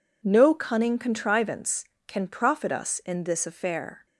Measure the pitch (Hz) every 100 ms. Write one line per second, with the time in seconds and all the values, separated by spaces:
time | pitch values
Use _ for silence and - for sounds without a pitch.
0 | _ _ 196 208 285 320 - 226 233 240
1 | 247 226 220 214 214 - - - - _
2 | - 202 190 - 247 302 - 131 - -
3 | - 180 175 165 170 - 185 160 - -
4 | _